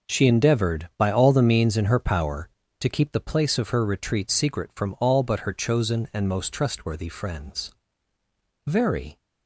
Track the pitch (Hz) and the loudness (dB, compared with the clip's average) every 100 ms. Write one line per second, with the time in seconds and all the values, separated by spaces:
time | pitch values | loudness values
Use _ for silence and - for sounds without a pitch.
0 | - - 131 117 147 135 92 80 85 - | -8 2 4 6 4 4 2 -2 -8 -2
1 | 104 110 131 135 117 113 117 107 101 120 | 0 4 4 6 4 4 2 2 0 0
2 | - 92 76 73 - _ _ _ - - | 0 -2 -2 -6 -12 _ _ _ -4 -2
3 | 147 120 - 156 151 - 113 123 107 98 | -2 -2 -2 -2 0 -2 -2 -2 0 -4
4 | - 110 95 - 147 - 85 - 101 - | -2 -4 -2 -2 -2 -4 -10 -6 -6 -2
5 | 123 135 120 104 - 95 - 117 110 113 | 0 2 0 -4 -4 -6 -2 0 0 -2
6 | 110 107 98 95 - - 143 - - 78 | -4 -2 -2 -2 -4 -4 -4 -4 -10 -8
7 | 85 - 101 80 76 - - _ _ _ | -10 -8 -8 -8 -10 -12 -12 _ _ _
8 | _ _ _ _ _ _ - 185 240 82 | _ _ _ _ _ _ -4 0 0 -2
9 | 73 - _ _ | -6 -18 _ _